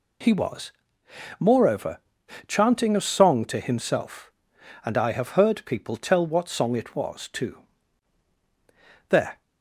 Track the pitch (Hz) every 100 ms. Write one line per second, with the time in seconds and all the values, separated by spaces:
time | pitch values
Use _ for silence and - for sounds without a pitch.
0 | _ _ - 190 - - - _ _ _
1 | _ - - - 190 262 185 104 - 80
2 | _ _ _ - - - 220 240 220 208
3 | - - 190 127 107 110 - 120 - 127
4 | - - - _ _ _ - - - 110
5 | 113 110 123 - 214 214 - 107 - 113
6 | - 180 170 165 175 - 120 120 - 147
7 | - - - - 120 - _ _ _ _
8 | _ _ _ _ _ _ _ _ _ -
9 | _ 165 - - _ _